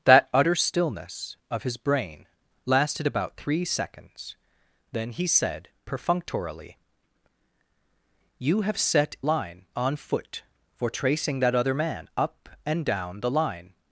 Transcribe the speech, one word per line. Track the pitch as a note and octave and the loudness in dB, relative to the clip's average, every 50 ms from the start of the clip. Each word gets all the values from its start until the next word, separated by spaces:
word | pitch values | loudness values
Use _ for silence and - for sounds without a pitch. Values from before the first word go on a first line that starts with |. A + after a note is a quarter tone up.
| _ | _
That | C3+ C3 C#3 - _ - | 10 8 8 8 _ 2
utter | C3 C#3+ E3 F3 | 4 4 4 2
stillness | - - - - F3 F3 D3+ G#2+ D#2+ E2+ - - - - - - _ _ _ | 0 -2 -2 0 0 0 0 -2 -6 -10 -12 -14 -14 -14 -14 -16 _ _ _
of | A#2+ A2 - | -6 -4 -4
his | C3 A#2+ | -4 -6
brain | - _ C#3+ C#3+ C3+ G#2+ E2+ D#2 D#2 E2+ _ _ _ _ _ _ _ _ | -2 _ 0 0 0 0 -6 -10 -18 -20 _ _ _ _ _ _ _ _
lasted | B2 C3 C3 D3 D3+ - - D3 | 2 2 2 2 0 -2 -4 -4
about | C#3+ A2+ G#2+ F#2 - _ | -2 -2 -2 -4 -4 _
three | - - C#3+ D3 E3+ F3+ | -8 -4 -2 -2 -2 -2
seconds. | - - - F#2 - - - - E2+ _ - - - - _ _ _ _ _ _ _ _ _ _ _ | -2 -2 -4 -4 -6 -8 -20 -20 -20 _ -18 -18 -18 -18 _ _ _ _ _ _ _ _ _ _ _
Then | - A2+ A2+ A#2+ | -6 -6 -6 -6
he | A2 C3+ F3+ | -4 -4 -2
said | E3+ - - - F2+ D2+ E2+ F2+ - _ _ _ | 2 2 2 2 2 -4 -6 -12 -18 _ _ _
perfunctorily: | - C#3 - - - F3 F3+ - - - G#2+ F2+ D#2+ D#2 D#2+ D#2+ E2 - _ _ _ _ _ _ _ _ _ _ _ _ _ _ _ _ _ _ _ _ _ _ _ _ _ _ _ _ _ _ _ _ _ | -8 -8 -4 0 0 0 0 0 -4 -4 -4 -4 -4 -8 -10 -14 -16 -20 _ _ _ _ _ _ _ _ _ _ _ _ _ _ _ _ _ _ _ _ _ _ _ _ _ _ _ _ _ _ _ _ _
"You | B2+ C3+ F#3 A3 | 0 0 2 2
have | G3 G#2 G#2+ - | 0 0 -2 0
set | - - - D3+ D3 - - _ | -2 2 2 2 2 2 -4 _
line | - D3 D#3+ D3+ G2+ E2+ F2 F2+ F#2+ _ _ | -2 0 0 0 -2 -6 -12 -16 -20 _ _
on | B2 B2 C3 D3 | -2 -2 -2 -2
foot | D3 - - - - - _ - - _ _ _ _ _ _ _ | -4 -4 -4 -4 -4 -4 _ -14 -16 _ _ _ _ _ _ _
for | _ B2+ A2+ | _ -4 -4
tracing | - - - B2+ D3 D3+ - - C#3 C3+ | -4 0 0 0 0 0 -2 -4 0 2
that | B2+ B2 B2 | 2 2 4
other | B2 A#2+ C3 C3+ | 2 2 2 0
man | C#3+ D#3+ D#3+ A#2 E2 E2+ - _ | 0 -2 -2 -4 -6 -10 -6 _
up | - C#3 - _ _ _ - - - _ | -2 -2 -2 _ _ _ -20 -20 -10 _
and | D3 D#3 E3+ D3 | -2 -2 0 0
down | C3 G#2 F#2+ F2+ F2+ F2+ G2+ | 0 -2 -2 -4 -6 -8 -4
the | A2 B2 | -2 0
line?" | C3 D#3 D#3+ C3 F#2 E2+ F2 G2 - _ _ _ | 0 0 0 0 -4 -8 -12 -18 -20 _ _ _